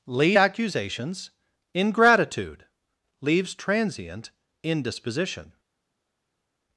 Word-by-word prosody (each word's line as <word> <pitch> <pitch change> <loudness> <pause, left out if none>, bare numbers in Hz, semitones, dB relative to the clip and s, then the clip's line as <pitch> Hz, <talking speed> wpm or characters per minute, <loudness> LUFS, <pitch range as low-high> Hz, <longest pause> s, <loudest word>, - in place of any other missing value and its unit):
Lead 150 +10 +4
Accusations, 195 - 0 0.4
ingratitude. 185 - +3 0.5
Leaves 180 +6 0
Transient 185 - -4 0.3
indisposition. 155 - -5
175 Hz, 55 wpm, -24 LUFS, 125-195 Hz, 0.5 s, Lead